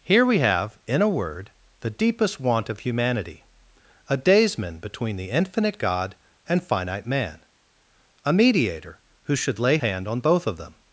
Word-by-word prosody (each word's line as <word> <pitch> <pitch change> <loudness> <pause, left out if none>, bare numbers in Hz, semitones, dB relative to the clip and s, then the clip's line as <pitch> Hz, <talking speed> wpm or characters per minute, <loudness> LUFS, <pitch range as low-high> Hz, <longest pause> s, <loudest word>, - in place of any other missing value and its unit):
Here 220 +7 +6
we 245 -6 +4
have 105 -4 +1
in 130 - +1
a 210 - +5
word 95 - -5 0.3
the 115 - -3
deepest 220 - 0
want 115 -4 0
of 110 -3 -6
humanity: 120 -10 -3 0.6
a 135 - +2
daysman 185 - +3
between 110 +3 -6
the 95 0 -8
infinite 190 - 0
God 90 +2 -2 0.3
and 175 +1 +1
finite 95 - -3
man; 115 - -3 0.8
a - - +2
Mediator 210 - +3 0.2
who 145 - 0
should 130 - -2
lay 130 +6 +4
hand 100 -8 -2
on 115 +3 -3
both 170 +5 +2
of 105 -7 -2
them! - - -15
120 Hz, 165 wpm, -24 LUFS, -, 0.8 s, Here